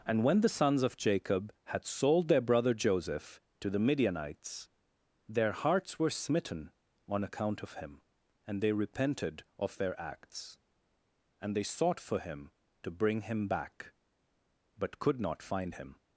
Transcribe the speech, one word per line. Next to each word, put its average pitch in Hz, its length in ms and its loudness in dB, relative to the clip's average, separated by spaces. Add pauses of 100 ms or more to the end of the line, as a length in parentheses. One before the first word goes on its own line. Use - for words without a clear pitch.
And 113 180 2
when 175 180 6
the 220 80 4
sons 143 340 2
of 127 140 0
Jacob 101 560 0 (120)
had - 200 -6
sold 160 420 2
their 151 140 6
brother 120 320 4
Joseph 90 680 0 (200)
to 104 100 -2
the 101 100 0
Midianites, 101 920 -2 (580)
their 110 240 2
hearts 165 480 0
were 160 100 2
smitten 90 640 -4 (360)
on 101 160 0
account 107 380 -4
of - 140 -12
him, 73 260 -12 (440)
and 101 160 -4
they 107 100 4
repented 104 720 -2 (160)
of - 180 -2
their 92 220 -2
acts, - 600 -12 (800)
and 101 160 -4
they 101 80 0
sought - 360 0
for - 200 -4
him 73 320 -10 (320)
to 92 80 -6
bring 107 300 0
him 107 260 -4
back, - 460 -6 (840)
but - 220 -6
could 139 200 0
not 82 220 -4
find 92 340 -4
him. 69 280 -14 (160)